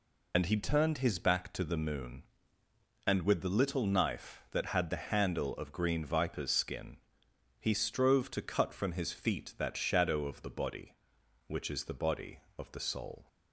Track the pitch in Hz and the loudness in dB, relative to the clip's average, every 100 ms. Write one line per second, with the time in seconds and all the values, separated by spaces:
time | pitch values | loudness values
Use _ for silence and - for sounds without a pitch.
0 | _ _ _ 90 90 107 - 151 160 143 | _ _ _ 0 2 2 2 2 2 2
1 | 127 90 92 90 - - 80 80 78 71 | 0 2 2 2 -2 -4 -2 0 0 -2
2 | 62 64 - _ _ _ _ _ _ _ | -6 -10 -16 _ _ _ _ _ _ _
3 | - 98 85 92 90 101 135 139 104 98 | 2 2 4 4 4 2 2 2 2 4
4 | 78 62 - - - 90 - 95 85 82 | 2 -2 -10 -18 -4 -4 0 0 0 -4
5 | - 107 98 78 71 - 73 - 85 82 | -2 2 2 2 -2 -4 -8 0 0 0
6 | 73 80 85 - 67 - - 62 53 62 | 0 0 0 -2 -2 -2 -2 -8 -8 -16
7 | _ _ _ _ _ _ 110 104 - - | _ _ _ _ _ _ -2 0 -2 2
8 | 131 135 - - - - 113 - 95 87 | 4 4 2 -6 -4 0 0 0 -4 -2
9 | 82 - 117 98 - - 67 - - 92 | -6 -2 -2 -2 -6 -4 -4 -2 0 2
10 | 85 76 71 69 67 65 67 52 50 _ | 2 0 -2 -6 -10 -4 -4 -4 -16 _
11 | _ _ _ _ _ 78 - 71 - 69 | _ _ _ _ _ -6 -4 -6 -6 -2
12 | 78 78 50 - _ - 73 - - - | 0 0 -6 -14 _ -12 -10 -8 -6 -6
13 | 55 - - _ _ | -10 -12 -18 _ _